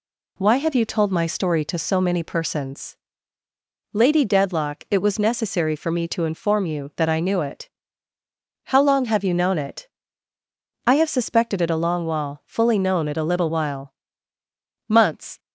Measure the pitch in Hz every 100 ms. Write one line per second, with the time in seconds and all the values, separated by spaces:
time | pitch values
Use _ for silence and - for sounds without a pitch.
0 | _ _ _ _ 196 262 311 262 226 -
1 | 208 180 165 - 185 165 147 170 - 185
2 | 180 175 165 170 160 156 135 - - -
3 | _ _ _ _ _ _ _ _ _ 208
4 | 254 302 233 196 190 175 147 147 - 196
5 | 202 196 208 240 214 185 156 156 170 170
6 | 170 - 165 160 208 208 175 151 139 -
7 | 160 160 175 196 143 - - _ _ _
8 | _ _ _ _ _ _ - 262 285 277
9 | 240 214 190 175 180 175 139 - - _
10 | _ _ _ _ _ _ _ _ - 294
11 | 320 262 - 233 233 180 165 160 170 175
12 | 165 156 143 143 _ - 233 214 185 185
13 | 151 147 156 175 165 160 151 139 135 _
14 | _ _ _ _ _ _ _ _ _ 220
15 | 190 - - - _